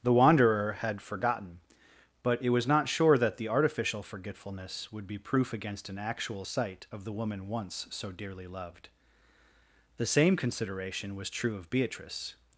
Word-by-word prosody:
The 125 Hz, 0 st, +5 dB
Wanderer 115 Hz, -6 st, +7 dB
had 110 Hz, -3 st, -3 dB
forgotten, 100 Hz, -4 st, -3 dB, 0.6 s
but 120 Hz, -1 st, +1 dB
it 125 Hz, -, +1 dB
was 120 Hz, 0 st, +3 dB
not 150 Hz, +1 st, +4 dB
sure 160 Hz, -3 st, +7 dB
that 120 Hz, -, +1 dB
the 110 Hz, -2 st, -5 dB
artificial 115 Hz, -5 st, +1 dB
forgetfulness 100 Hz, 0 st, -10 dB
would 105 Hz, -2 st, -10 dB
be 105 Hz, +1 st, -8 dB
proof 130 Hz, +3 st, 0 dB
against 100 Hz, -2 st, -7 dB
an 95 Hz, +1 st, -9 dB
actual 110 Hz, -2 st, -5 dB
sight 100 Hz, -4 st, -4 dB
of 100 Hz, -3 st, -11 dB
the 110 Hz, -, -7 dB
woman 100 Hz, -3 st, -5 dB
once 110 Hz, -5 st, -5 dB
so 100 Hz, -, -6 dB
dearly 95 Hz, -1 st, -11 dB
loved. 90 Hz, -1 st, -12 dB, 1.1 s
The 120 Hz, -, -2 dB
same 165 Hz, -, +6 dB
consideration 100 Hz, -, -4 dB
was 100 Hz, -, -5 dB
true 115 Hz, -3 st, -2 dB
of 90 Hz, -4 st, -14 dB
Beatrice. 130 Hz, -2 st, -3 dB
110 Hz, 160 wpm, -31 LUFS, 100-120 Hz, 1.1 s, Wanderer